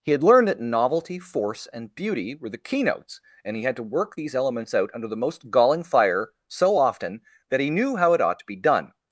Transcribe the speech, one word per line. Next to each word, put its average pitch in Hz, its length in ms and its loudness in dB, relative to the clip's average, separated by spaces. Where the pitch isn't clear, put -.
He 156 80 -2
had 143 120 2
learned 233 240 6
that 190 120 -2
novelty, 127 600 -2
force 113 480 -6
and 117 260 -14
beauty 143 420 -6
were 143 140 -12
the 107 80 -10
keynotes - 640 -4
and 107 100 -6
he 110 80 -6
had 127 120 -2
to 123 80 -10
work 151 320 -6
these 151 200 -8
elements 127 380 -2
out 104 200 0
under 117 140 -10
the 110 80 -8
most 123 360 -6
galling 135 320 4
fire 104 480 2
so 190 280 2
often 113 480 0
that 135 100 0
he 139 100 0
knew 240 260 -2
how 175 180 4
it 170 80 2
ought 87 180 0
to - 80 -20
be 101 100 -12
done. 95 360 0